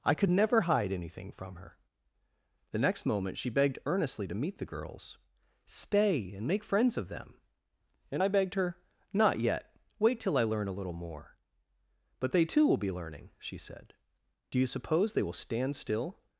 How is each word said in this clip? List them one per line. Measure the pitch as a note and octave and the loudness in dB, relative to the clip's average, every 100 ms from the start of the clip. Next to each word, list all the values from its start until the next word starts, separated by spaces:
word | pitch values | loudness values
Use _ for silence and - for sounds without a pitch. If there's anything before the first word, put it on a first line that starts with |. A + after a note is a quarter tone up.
I | - | 2
could | D#3 F3 | 2 4
never | F#3 G#3+ A3+ | 4 4 2
hide | E3+ C3+ G#2 | 4 2 2
anything | F#2 E2+ G2+ F#2+ | -2 -4 -8 -12
from | - F#2+ | -10 -12
her. | F2 - - _ _ _ _ _ _ _ _ _ | -10 -16 -20 _ _ _ _ _ _ _ _ _
The | A2 | 0
next | C#3+ G3+ | 0 0
moment | C#3 G#2+ F#2+ - | 0 0 -2 -4
she | C3+ | -2
begged | B2 C#3+ C#3 | 2 2 0
earnestly | C#3 F#3+ D3+ - G2 | -2 0 -2 -2 -4
to | |
meet | F#2+ D3+ - | -2 -4 -4
the | |
girls. | - D2+ D2+ - - - _ _ _ _ - | -8 -6 -8 -12 -16 -20 _ _ _ _ -12
"Stay | - - G3+ G#3 D3 F#2 G2 | -10 0 2 2 0 -2 -6
and | A#2 | -2
make | G3+ | -2
friends | - G3+ B3+ B2+ | 0 2 2 0
of | F#2+ | -6
them." | E2 - - _ _ _ _ _ _ _ | -8 -10 -20 _ _ _ _ _ _ _
And | D3 | -2
I | G3 | 2
begged | G3 F#3+ G3 | 2 2 0
her, | F3+ - _ _ _ | -2 -4 _ _ _
"Not | F#3+ G#3+ A2 | 2 2 4
yet, | A2+ E2+ - _ _ _ | 0 0 -6 _ _ _
wait | A3+ B3 | 2 2
till | G3 C#3 | 0 2
I | |
learn | A2+ G#2+ G2+ | 2 0 -2
a | F#2+ | -2
little | F2+ | -6
more." | E2+ E2+ D2+ C#2+ _ _ _ _ _ _ _ _ _ | -6 -8 -8 -12 _ _ _ _ _ _ _ _ _
"But | C3 | 0
they | F3+ | 2
too | D#3+ D4+ D4+ | 4 4 6
will | B2 | 4
be | G2 | 2
learning," | F2+ D#2+ D2+ E2 _ | -2 -6 -10 -16 _
she | - F2 | -12 -10
said. | - - - - _ _ _ _ _ | -10 -14 -16 -20 _ _ _ _ _
"Do | B2+ | 0
you | B2+ | 0
suppose | B2+ - D#3+ G#3+ | -2 0 2 2
they | C#3 | 2
will | F2+ - | 0 -4
stand | - A#2 C3 C#3+ | -4 -2 -2 -4
still | - G#2+ D3+ - _ | -2 -2 -4 -10 _